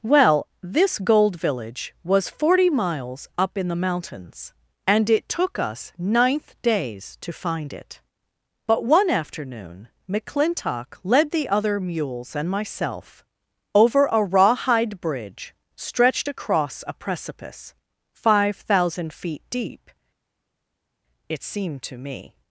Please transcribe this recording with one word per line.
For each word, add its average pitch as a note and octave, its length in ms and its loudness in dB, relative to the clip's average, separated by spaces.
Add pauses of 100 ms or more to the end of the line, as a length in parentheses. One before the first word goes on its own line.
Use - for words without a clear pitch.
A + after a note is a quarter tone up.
"Well, A3 440 4 (140)
this C4+ 360 0
gold G#3 380 4
village B2 580 -4 (120)
was F#3+ 240 2
forty F4+ 400 2
miles D#3+ 580 -2 (100)
up F#3+ 200 0
in F#3 100 -2
the F3 160 -2
mountains, F3 680 -6 (340)
and G#3 220 4
it A3 180 4
took - 320 -2
us A#2 380 -6
ninth A#3+ 640 0
days C#3 600 -2
to - 120 -8
find D#3+ 400 -4
it. - 280 -16 (680)
But A3+ 180 2
one F4 240 4
afternoon A#2+ 800 -6 (180)
McClintock G3+ 960 -4
led C4+ 280 2
the D#4 180 -2
other G3+ 320 0
mules D3 540 -4
and D3+ 140 -2
myself F3+ 760 -6 (480)
over A#3+ 380 6
a A3 120 2
rawhide G#3 760 2
bridge A#2+ 540 -6 (200)
stretched - 540 0
across E3+ 600 -2
a D#3+ 60 -8
precipice - 800 -10 (380)
five G#3 460 2
thousand F3+ 560 0
feet - 360 -8
deep, A#3+ 400 -6 (1400)
it D3+ 140 -8
seemed F3 400 -6
to B2+ 140 -12
me. B2+ 400 -12 (140)